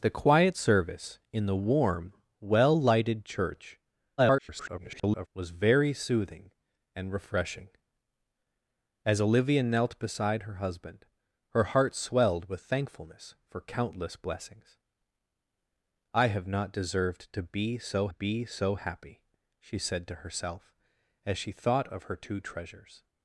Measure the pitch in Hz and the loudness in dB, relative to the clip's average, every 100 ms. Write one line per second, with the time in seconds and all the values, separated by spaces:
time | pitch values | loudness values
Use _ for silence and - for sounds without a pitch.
0 | 110 - 143 151 185 - - 101 87 - | -2 2 4 6 4 2 4 4 4 -8
1 | - - _ 113 101 95 104 147 117 85 | -14 -18 _ -4 0 0 2 2 2 0
2 | 95 _ _ _ 101 107 135 160 131 113 | -6 _ _ _ 2 4 6 6 4 4
3 | 113 110 - - 85 82 - - _ _ | 2 -4 -6 -4 -4 -6 -20 -20 _ _
4 | _ - 123 135 - - - 90 90 - | _ 2 4 4 0 -14 -12 -12 -12 0
5 | 101 104 90 95 85 85 104 135 147 135 | 2 2 -4 -8 -10 2 4 6 4 -2
6 | - 117 98 85 - _ _ _ _ 92 | 0 0 0 -8 -20 _ _ _ _ -10
7 | 95 98 - 92 90 - 98 _ _ _ | -6 -6 -2 -2 -2 -8 -16 _ _ _
8 | _ _ _ _ _ _ _ _ _ _ | _ _ _ _ _ _ _ _ _ _
9 | 107 107 104 117 127 143 120 117 120 - | 0 2 4 4 4 2 2 2 0 -2
10 | 110 - 104 107 104 95 95 85 85 85 | -8 -2 -2 -2 -6 -4 -4 -6 -14 -18
11 | _ _ _ _ _ 117 107 135 135 - | _ _ _ _ _ 2 4 4 2 -2
12 | - 123 113 87 87 92 - 135 143 - | -2 2 4 2 -4 -10 -4 -4 -4 -10
13 | 82 87 - _ _ 92 - - 117 95 | -18 -18 -20 _ _ -14 -8 -4 -4 -4
14 | 85 - 87 80 - - _ _ _ _ | -8 -6 -8 -8 -10 -20 _ _ _ _
15 | _ _ _ _ _ _ _ _ _ _ | _ _ _ _ _ _ _ _ _ _
16 | _ 113 123 101 92 98 98 101 90 95 | _ 2 2 2 -2 -2 -2 -4 -2 0
17 | 92 87 - - 87 101 107 120 - 98 | 0 -4 -10 -10 -6 -4 -4 -4 -4 -2
18 | 98 - 101 113 120 - 98 101 - 92 | -2 -2 -4 -2 -6 -4 -2 -2 -6 -10
19 | - - _ _ _ _ - 104 - 90 | -18 -20 _ _ _ _ -10 -6 -4 -6
20 | 87 85 82 - 90 87 _ _ _ _ | -6 -12 -10 -8 -8 -10 _ _ _ _
21 | _ _ 101 98 - - 120 127 - 95 | _ _ -4 -4 -6 -4 0 0 0 -10
22 | - 92 - 101 - - 87 - - - | -8 -10 -6 -8 -6 -12 -12 -18 -20 -20
23 | _ _ | _ _